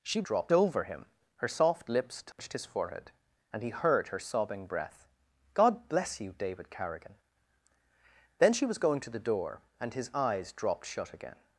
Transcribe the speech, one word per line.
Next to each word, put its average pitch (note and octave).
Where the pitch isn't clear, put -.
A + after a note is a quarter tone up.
She -
dropped A2
over E3+
him. E2
Her A#2+
soft E3
lips B2+
touched -
his -
forehead, -
and G#2+
he A#2+
heard B2+
her F#2+
sobbing G2+
breath. E2+
"God A3+
bless E3+
you, F#2+
David F#2
Carrigan!" F2+
Then G#3+
she C4+
was A3+
going D3
to -
the A2+
door, G2
and A#2+
his B2+
eyes A2+
dropped -
shut -
again. -